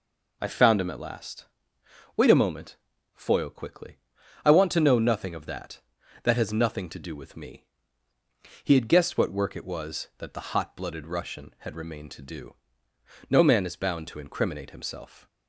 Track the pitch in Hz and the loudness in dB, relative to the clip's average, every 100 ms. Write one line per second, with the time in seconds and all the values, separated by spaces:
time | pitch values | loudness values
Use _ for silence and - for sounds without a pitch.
0 | _ _ _ _ - - 117 104 90 65 | _ _ _ _ -8 4 4 6 0 -6
1 | 78 - - - _ _ _ _ _ - | -10 -12 -14 -16 _ _ _ _ _ -20
2 | - - 254 156 98 76 - - _ _ | -8 2 6 6 4 -2 -14 -20 _ _
3 | _ _ - 95 73 - 80 - - - | _ _ 0 2 2 -8 -12 -10 -18 -18
4 | _ _ _ - 147 160 190 175 151 120 | _ _ _ -2 4 6 4 4 4 4
5 | 113 110 95 82 78 69 - - _ _ | 2 0 -4 -8 -10 -10 -12 -20 _ _
6 | _ - - 117 104 107 117 - 90 87 | _ -4 -2 0 0 0 0 -2 -8 -10
7 | 82 73 69 - 71 60 _ _ _ _ | -10 -10 -12 -14 -14 -16 _ _ _ _
8 | _ _ _ _ - - - 135 110 175 | _ _ _ _ -20 -14 4 4 6 4
9 | 170 - 95 98 101 92 92 87 78 80 | 4 0 0 0 -2 -4 -6 -6 -6 -10
10 | - _ 78 82 - 104 90 - 90 80 | -12 _ -10 -10 -2 -2 -2 -6 -6 -6
11 | 76 87 87 - 71 _ - 80 82 78 | -6 -6 -6 -14 -16 _ -12 -10 -10 -10
12 | 73 - 67 78 60 _ _ _ _ _ | -12 -14 -12 -12 -12 _ _ _ _ _
13 | _ - - 135 170 110 90 - 92 85 | _ -20 0 4 6 4 0 -4 -4 -4
14 | 80 76 71 - 104 73 71 - - - | -8 -12 -12 -4 -4 -4 -10 -12 -12 -12
15 | - - _ _ | -16 -20 _ _